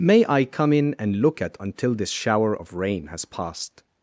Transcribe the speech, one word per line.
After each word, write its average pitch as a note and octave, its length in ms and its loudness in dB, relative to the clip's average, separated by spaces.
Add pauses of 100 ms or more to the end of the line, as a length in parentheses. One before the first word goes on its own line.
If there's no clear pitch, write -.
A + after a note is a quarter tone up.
May G#3 240 6
I C#3 180 2
come D3 280 0
in D3 240 2
and G#2 240 -2
look A#2 220 2
at E2+ 160 -6
until G2 340 -4
this G#2 160 -4
shower G#2+ 500 0
of F2 160 -14
rain F#2 340 -4
has E2 180 -12
passed - 580 -12 (200)